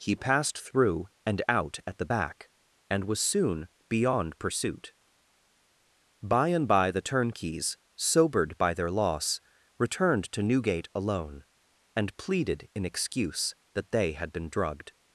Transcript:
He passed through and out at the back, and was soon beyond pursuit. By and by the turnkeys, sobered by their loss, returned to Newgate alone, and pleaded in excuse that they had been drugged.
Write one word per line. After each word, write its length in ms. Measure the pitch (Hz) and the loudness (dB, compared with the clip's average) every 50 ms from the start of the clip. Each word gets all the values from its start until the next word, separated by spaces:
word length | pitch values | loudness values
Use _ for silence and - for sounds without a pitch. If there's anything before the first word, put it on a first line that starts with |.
He 140 | - 101 101 | 0 0 -2
passed 420 | - - 127 135 143 151 - - | 0 2 0 2 2 2 -2 -4
through 520 | - - - - 135 127 104 85 82 90 - _ _ _ | -6 -14 0 4 4 4 4 4 0 -4 -8 _ _ _
and 160 | 113 104 95 - | -2 -2 0 2
out 300 | - 120 110 80 73 - - _ | 2 2 2 0 -2 -8 -10 _
at 140 | - 92 - | -10 -6 -6
the 80 | 90 | -2
back, 440 | 78 120 113 82 73 - _ - _ _ _ _ _ _ _ _ _ | -2 0 0 0 -2 -6 _ -20 _ _ _ _ _ _ _ _ _
and 140 | 98 98 95 | -2 -2 0
was 160 | 98 107 - | -2 -2 0
soon 480 | - - - 208 185 117 85 78 80 - _ _ _ _ | 0 0 2 2 2 2 0 -2 -6 -10 _ _ _ _
beyond 480 | 110 113 117 127 135 120 85 80 - | 0 2 2 2 2 0 -2 -4 -6
pursuit. 560 | _ - 92 - - - 107 71 - - - _ _ _ _ _ _ _ _ _ _ _ _ _ _ _ _ _ _ _ _ _ _ _ _ _ _ | _ -6 -4 -4 -2 -4 -4 -6 -6 -14 -20 _ _ _ _ _ _ _ _ _ _ _ _ _ _ _ _ _ _ _ _ _ _ _ _ _ _
By 260 | - 101 117 123 143 | -2 2 4 4 4
and 180 | 170 175 165 147 | 4 2 2 4
by 240 | 107 104 95 92 92 | 4 6 6 6 4
the 120 | 87 95 | 2 -2
turnkeys, 760 | - - 139 131 120 117 110 - - 82 80 80 73 - - _ _ _ _ | -2 0 0 0 0 0 -2 -4 -6 -6 -4 -4 -4 -6 -6 _ _ _ _
sobered 600 | - - - - 165 160 160 131 104 82 78 82 | -4 -2 4 6 6 4 6 4 2 2 2 0
by 180 | _ 92 87 85 | _ 0 0 2
their 180 | 90 87 85 | 0 -2 0
loss, 480 | 92 107 104 90 78 78 - - - - _ _ _ _ _ _ _ | 0 2 2 2 0 0 -2 -4 -4 -6 _ _ _ _ _ _ _
returned 540 | _ 123 120 - - 185 180 151 104 87 - | _ -2 -2 0 0 2 2 2 2 0 -4
to 100 | - 107 | -4 -2
Newgate 480 | 101 107 127 131 113 110 90 85 - - _ | 0 2 2 2 2 0 0 0 -4 -6 _
alone, 520 | 98 98 107 101 92 80 73 71 69 - _ _ _ _ _ _ _ _ _ _ | -4 -2 0 -2 -2 -4 -6 -10 -14 -18 _ _ _ _ _ _ _ _ _ _
and 220 | 113 107 95 - | -2 -2 -2 -6
pleaded 500 | - - - 190 185 147 95 78 71 - - _ | -10 -4 -2 0 0 0 0 -2 -4 -6 -10 _
in 80 | 107 92 | -6 -6
excuse 720 | 87 - - - - - 131 104 78 - - - - - _ _ _ _ | -4 -4 -4 -6 -4 -2 -2 -2 -2 -2 -4 -6 -6 -6 _ _ _ _
that 180 | 101 - _ | -8 -6 _
they 200 | - 113 98 82 | 0 0 0 0
had 220 | 76 76 85 80 - | -2 -4 -8 -6 -6
been 160 | 87 85 80 | -8 -8 -4
drugged. 420 | - 104 92 78 76 73 - - _ _ _ _ | -2 -2 -2 -2 -4 -8 -14 -20 _ _ _ _